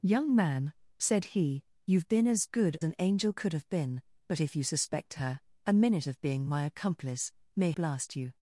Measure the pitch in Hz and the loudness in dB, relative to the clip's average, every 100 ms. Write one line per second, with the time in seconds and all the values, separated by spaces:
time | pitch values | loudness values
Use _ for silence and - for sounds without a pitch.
0 | 190 226 302 240 170 135 143 - - _ | 2 2 4 4 4 0 -4 -8 -20 _
1 | - 208 - 208 147 139 _ _ - 185 | 0 0 0 0 0 -2 _ _ 2 2
2 | 165 220 233 226 - 240 190 143 - - | 4 2 4 2 -2 0 0 0 -4 0
3 | 185 196 214 202 202 156 - 175 131 127 | 0 0 -2 -2 -4 -4 -4 -4 -2 -6
4 | _ - - 160 151 147 135 - - 151 | _ -20 -8 -2 -2 -2 -4 -4 -4 -6
5 | - - 131 131 _ - - 202 233 190 | -6 -8 -6 -6 _ -8 2 4 4 2
6 | 139 135 143 135 139 147 143 - 202 165 | -2 -4 -2 -2 -2 -2 -2 -4 -4 -4
7 | 131 127 - _ _ - 175 156 165 135 | -6 -6 -8 _ _ -2 0 0 -2 -4
8 | - 139 127 - _ | -6 -8 -8 -12 _